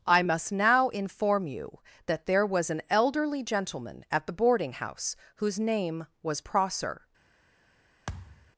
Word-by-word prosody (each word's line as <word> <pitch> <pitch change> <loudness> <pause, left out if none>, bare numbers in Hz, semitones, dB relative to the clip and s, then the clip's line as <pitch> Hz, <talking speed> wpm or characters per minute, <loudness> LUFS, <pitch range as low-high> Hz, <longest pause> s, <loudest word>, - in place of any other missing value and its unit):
"I 175 0 +7
must 165 0 0
now 230 +6 +6
inform 200 -2 -1
you 135 - -10 0.3
that 160 -2 -2
there 195 +3 +3
was 180 -4 0
an 160 -1 -3
elderly 280 +5 +2
gentleman 195 - -5
at 155 0 0
the - - -5
boarding 235 +5 +2
house, - - -5 0.2
whose 210 -2 -2
name 190 -8 -2 0.2
was 155 -3 -3
Prosser. 195 - -2
195 Hz, 135 wpm, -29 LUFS, 170-220 Hz, 0.3 s, I